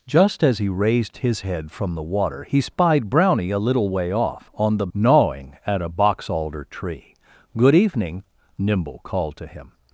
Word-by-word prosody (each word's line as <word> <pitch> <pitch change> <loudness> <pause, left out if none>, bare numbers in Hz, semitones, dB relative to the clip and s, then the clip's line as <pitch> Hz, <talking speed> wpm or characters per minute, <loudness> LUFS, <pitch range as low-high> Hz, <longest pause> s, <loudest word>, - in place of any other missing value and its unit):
Just 175 +8 +4
as 130 -7 +4
he 105 -1 -2
raised 105 +4 0
his 120 -5 -1
head 85 -5 -6
from 90 -4 -5
the 80 - -6
water 95 +3 -3
he 140 - +1
spied 150 - +2
Brownie 160 - +3
a 100 - 0
little 115 -1 +1
way 90 -2 -2
off, 115 +4 -2
on 105 0 0
the 100 -2 -2
gnawing 100 - +3
at 100 -3 -1
a 85 - -5
box 100 +3 0
alder 80 -2 -4
tree. - - -10 0.4
"Good 130 +6 +6
evening!" 110 - +2 0.4
Nimble 95 -10 -2
called 80 -5 -4
to - - -12
him. - - -18
100 Hz, 180 wpm, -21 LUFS, 90-125 Hz, 0.4 s, Good